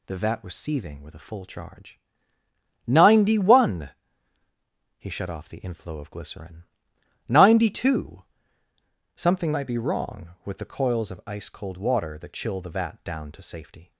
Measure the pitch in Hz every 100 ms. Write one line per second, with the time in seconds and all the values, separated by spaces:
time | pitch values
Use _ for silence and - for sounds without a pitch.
0 | - 95 107 110 95 - - 147 85 73
1 | 73 78 - 101 92 - 82 - - _
2 | _ _ _ _ _ _ _ _ - 139
3 | 190 220 208 220 190 254 202 87 69 _
4 | _ _ _ _ _ _ _ _ _ _
5 | 98 - 90 80 - - 92 85 85 78
6 | 73 85 80 - 80 82 - _ _ _
7 | _ _ - 127 196 226 220 - 262 262
8 | - 85 _ _ _ _ _ _ _ _
9 | _ - 170 185 165 147 127 120 120 180
10 | - 82 85 87 - 98 101 - 131 120
11 | 107 92 - 104 - - 98 90 104 123
12 | 82 78 80 - 117 95 87 90 85 -
13 | - 80 76 - - 85 76 80 85